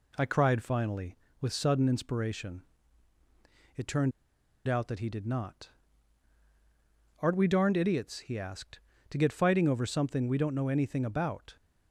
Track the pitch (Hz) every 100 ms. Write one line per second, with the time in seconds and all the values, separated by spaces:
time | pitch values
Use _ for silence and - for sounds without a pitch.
0 | _ - 135 - 139 120 - 120 113 98
1 | 90 - _ _ 127 - 147 135 131 123
2 | - 120 110 107 101 90 - _ _ _
3 | _ _ _ _ _ _ _ - 123 147
4 | 135 - _ _ _ _ 131 123 117 107
5 | 113 107 101 127 95 _ - _ _ _
6 | _ _ _ _ _ _ _ _ _ _
7 | _ _ 156 180 190 185 196 180 180 156
8 | 104 - - 113 95 95 - - _ _
9 | _ 143 151 - 180 190 160 123 123 160
10 | 143 139 123 135 151 135 135 139 139 135
11 | 120 110 165 95 - - _ _ _